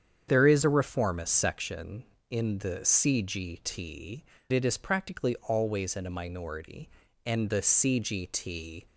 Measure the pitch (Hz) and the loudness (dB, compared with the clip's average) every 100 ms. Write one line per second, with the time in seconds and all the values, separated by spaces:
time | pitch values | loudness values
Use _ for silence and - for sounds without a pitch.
0 | _ _ - 131 143 147 147 143 - - | _ _ 2 6 8 8 6 2 2 0
1 | 104 87 82 - 95 - - 85 85 104 | 0 0 -2 0 0 -2 -8 -8 -8 -12
2 | - _ _ 117 113 98 95 85 80 - | -14 _ _ -2 0 0 -4 -2 2 2
3 | 147 131 95 101 90 85 - - 85 76 | 4 2 0 -4 -6 -8 -8 -8 -10 -12
4 | 85 135 - - _ 131 127 - - 190 | -12 -12 -14 -20 _ 2 2 -2 -2 -2
5 | - 180 127 120 - 110 110 104 95 101 | -2 -2 -2 -2 0 0 2 0 -2 -4
6 | 90 90 87 90 82 78 - - 156 - | -6 -6 -6 -8 -6 -8 -10 -14 -16 -20
7 | _ _ 120 117 107 104 - - 139 127 | _ _ -2 0 2 0 2 2 2 0
8 | 104 101 90 - - 85 80 82 - | 0 -6 -4 -8 -6 -8 -10 -14 -16